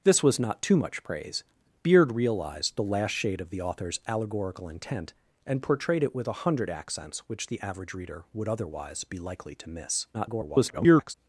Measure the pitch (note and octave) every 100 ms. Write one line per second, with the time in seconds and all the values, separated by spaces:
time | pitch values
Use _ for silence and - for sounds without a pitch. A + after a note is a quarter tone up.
0 | G3 F3+ C#3+ B2 A2+ - - F#3 - -
1 | - D#2+ - - _ _ _ _ E3 F3+
2 | D3 A2+ A#2+ G#2 D2+ D2+ - - G2+ G2+
3 | G#2 - A2 F#2+ F2 F#2+ F2+ F2 F2+ -
4 | - A2 G#2+ G#2+ F#2+ F2+ F2 D#2+ - A#2
5 | D#2+ _ _ _ - C3+ C3+ C#3+ - E3+
6 | C#3+ B2+ A#2+ - F3+ C#3+ F#2 D#2+ - -
7 | D#2 - - - - A#2+ G2+ F#2 F2+ F#2
8 | F2+ D#2 - G#2+ G#2+ A2 F2 D2+ C#2+ -
9 | - F#2 F2 F#2 - C#2+ D#2+ E2 - -
10 | - A2 G#2+ A2+ D2+ D2+ A#2 - E3+ D#3+
11 | - -